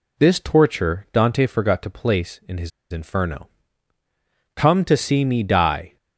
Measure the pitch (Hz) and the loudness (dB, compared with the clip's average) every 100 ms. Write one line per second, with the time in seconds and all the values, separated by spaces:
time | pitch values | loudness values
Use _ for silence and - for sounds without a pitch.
0 | _ _ 156 180 - 156 156 - 85 90 | _ _ 2 2 2 4 4 2 -2 -4
1 | - 113 117 117 131 - 101 90 104 - | -2 0 2 2 -2 0 0 -2 -4 -6
2 | 120 98 85 - - 90 85 _ _ 82 | -2 -2 -4 -12 -12 -8 -8 _ _ -12
3 | 80 98 90 73 - _ _ _ _ _ | -6 -4 -4 -6 -14 _ _ _ _ _
4 | _ _ _ _ _ - 147 185 180 151 | _ _ _ _ _ 0 2 2 0 -2
5 | - 139 135 123 104 95 82 73 - _ | 0 -2 0 -2 0 2 2 -2 -10 _
6 | _ | _